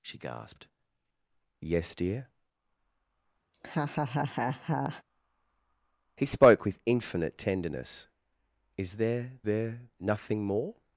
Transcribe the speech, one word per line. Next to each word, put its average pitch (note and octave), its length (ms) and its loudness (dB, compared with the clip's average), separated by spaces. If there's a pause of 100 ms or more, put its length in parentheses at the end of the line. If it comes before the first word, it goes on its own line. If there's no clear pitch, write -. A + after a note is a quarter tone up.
she - 160 -16
gasped. A#1 500 -12 (920)
"Yes, E2 320 -2
dear?" G2+ 360 -4 (4000)
He - 80 0
spoke B2 400 8
with G2+ 200 -4
infinite A2 520 0
tenderness. E2 720 -4 (680)
"Is F#2+ 200 -8
there A#2+ 460 -2
there A2+ 440 -4 (120)
nothing G#2+ 440 0
more?" A2 360 -2 (160)